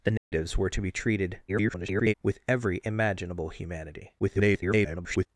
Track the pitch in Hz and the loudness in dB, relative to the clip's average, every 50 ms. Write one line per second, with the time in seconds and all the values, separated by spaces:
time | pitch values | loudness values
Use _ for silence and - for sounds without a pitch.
0 | _ 104 107 110 _ _ - 80 80 90 - - 95 92 - - 101 92 - - | _ 0 0 0 _ _ -4 -4 -4 -2 -2 0 0 0 -2 -2 -4 -4 -6 -4
1 | - 117 107 98 98 87 92 - _ - 98 107 104 117 - 90 87 92 92 104 | -2 -2 0 0 0 -2 -4 -10 _ -2 0 2 2 0 0 -2 -6 -2 0 4
2 | 113 113 107 _ - 101 98 - _ - 127 127 120 98 90 92 - 110 107 110 | 4 4 2 _ 0 -2 -2 0 _ 0 0 2 2 0 -2 0 -2 -2 0 0
3 | 110 107 98 85 95 87 90 87 80 80 - - 92 85 87 80 78 78 76 - | 0 0 0 -4 -6 -8 -6 -6 -6 -6 -8 -10 -10 -8 -8 -8 -10 -12 -14 -16
4 | - - _ _ - 98 - 101 101 104 98 - - 92 107 107 101 82 82 87 | -18 -18 _ _ -2 0 2 4 4 4 4 2 2 2 4 4 2 2 -2 -8
5 | 87 - - 95 90 _ _ | -8 -2 -2 -2 -2 _ _